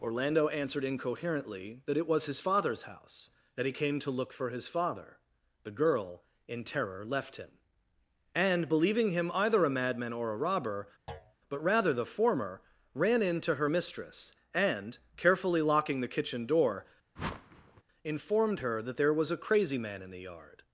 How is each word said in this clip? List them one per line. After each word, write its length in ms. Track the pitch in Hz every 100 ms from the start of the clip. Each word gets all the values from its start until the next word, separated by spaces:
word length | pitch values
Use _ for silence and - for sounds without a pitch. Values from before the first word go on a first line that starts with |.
Orlando 460 | 117 117 139 156 151
answered 360 | 151 139 147
incoherently 1000 | 131 131 127 117 170 151 117 95 98 123
that 120 | 143 147
it 100 | 160
was 180 | 156
his 160 | 151 135
father's 420 | 185 202 165 110
house, 460 | - 92 - - - _ _
that 120 | - 131
he 40 |
came 280 | 131 147 143
to 100 | 143
look 240 | 127 127
for 160 | - 127
his 180 | 123 -
father. 520 | 170 175 110 67 - _ _ _ _
The 80 | 110
girl 520 | 104 160 127 92 90 _ _ -
in 160 | 120
terror 420 | 113 147 107 92
left 300 | 107 135 -
him; 240 | - 76 _ _ _ _ _ _ _ _
and, 340 | 170 190 175 151
believing 440 | 156 180 220 220
him 180 | 175 170
either 280 | 175 220 214
a 60 | 151
madman 420 | 131 127 120 120
or 200 | 120 117
a 60 | 107
robber, 520 | 160 190 123 101 101 _ - - - _ _
but 140 | 143
rather 280 | 160 220 185
the 140 | 123 113
former, 560 | - 233 160 98 95 _ _ _
ran 300 | 127 190 240
in 160 | 190 170
to 160 | 170 135
her 120 | 147
mistress, 680 | 170 - - 82 - - - _
and, 440 | 170 196 107 101 - _ -
carefully 460 | 175 185 185 170
locking 400 | 151 151 151 135
the 100 | 123
kitchen 340 | - 147 123 117
door, 400 | 165 127 95 - _ _ - - - - - - - _ _
informed 560 | 156 151 - 214 220 202
her 220 | 123 113
that 160 | 117 123
there 180 | 147
was 160 | 156 151
a 80 | 165
crazy 400 | - 214 170 135
man 240 | 107 101
in 80 | 92
the 120 | 92
yard. 420 | 92 85 - - _